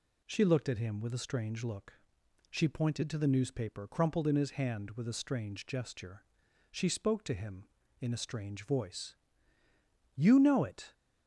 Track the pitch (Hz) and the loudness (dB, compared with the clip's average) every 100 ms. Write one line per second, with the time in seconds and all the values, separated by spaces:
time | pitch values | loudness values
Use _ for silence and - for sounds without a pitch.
0 | _ _ - - 196 160 - 110 113 104 | _ _ -6 2 6 6 2 -2 -2 -4
1 | 117 120 - 127 110 113 117 98 - _ | -4 -6 -4 -4 -2 -4 -6 -6 -12 _
2 | _ _ _ _ _ - 160 - 156 143 | _ _ _ _ _ 0 0 2 0 0
3 | 156 156 147 131 127 - 110 - 101 - | -4 2 4 4 2 -2 -6 -6 -8 0
4 | 165 170 151 143 143 - 131 107 101 107 | 0 2 2 2 0 -2 -4 -4 -8 -8
5 | 117 113 - 127 104 101 - 131 120 - | -6 -8 -4 -4 -4 -10 -6 -8 -6 -12
6 | 90 95 _ _ _ _ _ - 180 - | -14 -16 _ _ _ _ _ -2 -2 0
7 | 214 220 - 98 107 92 107 _ _ _ | -2 -2 -4 -6 -6 -10 -18 _ _ _
8 | 123 117 - 117 101 101 107 139 95 - | -6 -4 -6 -8 -8 -10 -2 -2 -2 -10
9 | - _ _ _ _ _ _ _ _ _ | -14 _ _ _ _ _ _ _ _ _
10 | _ - 170 269 277 262 107 - - _ | _ 2 6 8 8 4 0 -6 -20 _
11 | _ _ | _ _